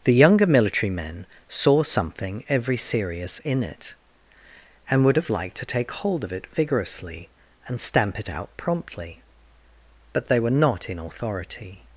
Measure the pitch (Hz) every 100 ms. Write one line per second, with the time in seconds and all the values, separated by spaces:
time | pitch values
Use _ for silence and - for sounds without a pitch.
0 | - 123 156 202 196 135 104 - 101 90
1 | 78 87 95 - _ - 147 143 151 -
2 | 82 - 95 104 - 139 123 123 - 117
3 | 95 85 90 - 151 131 95 - - -
4 | _ _ _ _ - - - _ - 135
5 | 135 139 - 95 92 - - 123 120 -
6 | 202 170 107 92 - - 151 127 92 -
7 | 87 80 85 _ _ _ - 123 - 131
8 | 104 - 98 78 98 - - 170 - -
9 | 85 82 _ _ _ _ _ _ _ _
10 | _ - - 123 117 135 151 98 - 87
11 | 82 - 117 95 87 - 95 95 -